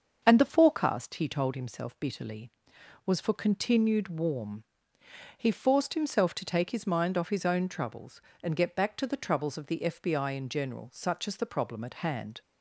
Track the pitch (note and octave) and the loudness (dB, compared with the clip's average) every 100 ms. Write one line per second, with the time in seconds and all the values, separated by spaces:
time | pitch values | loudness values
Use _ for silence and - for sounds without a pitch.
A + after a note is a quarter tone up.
0 | _ _ - A#3 C4+ - D#4+ - C#3 A2 | _ _ 6 6 6 8 6 6 0 0
1 | - - D#3 D3 C3 C3 B2+ - B2 - | -8 -4 -4 0 -2 -2 -8 -8 -10 -4
2 | C#3+ - A2+ G#2+ A#2 _ _ - - - | -6 -6 -10 -10 -14 _ _ -20 -20 -8
3 | - F#3 - G#3 G#3 G3+ - A#3 A3 G#3+ | -2 0 0 0 0 0 2 4 4 2
4 | F#3+ D#3+ E3 C3+ G#2 G#2+ _ _ _ _ | -2 -2 -2 -2 -6 -10 _ _ _ _
5 | - - - - A#3 - C4 C#4 - D#4+ | -20 -20 -20 -2 0 2 2 2 2 -2
6 | D4+ - F3+ - - F3 F3+ A3+ - E3+ | 0 2 2 0 -2 -2 0 -4 -2 0
7 | F3 F#3 E3+ G3+ F3 F3+ F#3 - B2+ - | 0 0 -2 -2 0 0 -2 -4 -6 -8
8 | - - _ _ E3+ D#3 E3+ - G#3 - | -16 -20 _ _ -4 0 0 0 -2 -2
9 | C4 C#4 - D3 D3 C#3+ C#3+ E3 E3+ - | -6 -6 -2 -2 -2 -6 -6 -2 -2 -2
10 | F3 D3+ C#3 C#3 C3 D3+ C3+ A2+ A#2 - | -2 -2 -2 -4 -4 -4 -4 -6 -12 -6
11 | - E3+ - - A3+ - A#2 A2 A#2+ - | -4 -4 -6 -6 -4 -4 -4 -6 -10 -6
12 | E3+ B2+ G#2 A2+ _ _ | -4 -4 -8 -14 _ _